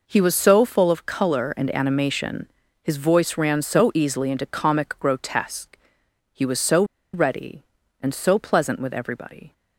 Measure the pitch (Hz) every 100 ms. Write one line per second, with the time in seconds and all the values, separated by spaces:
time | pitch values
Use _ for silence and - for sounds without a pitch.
0 | _ 208 180 - 202 202 240 - 180 165
1 | - - 190 139 127 - 139 - 135 139
2 | 143 - - - - _ _ _ - 147
3 | 147 170 170 - 151 147 - 170 233 165
4 | 147 127 135 135 135 - 156 151 143 -
5 | 139 131 - 117 - - - _ _ _
6 | _ _ _ _ 127 127 - 160 202 _
7 | _ 175 143 - - - _ _ _ _
8 | 135 - - 208 - 185 139 117 131 117
9 | 120 120 - - 156 _ _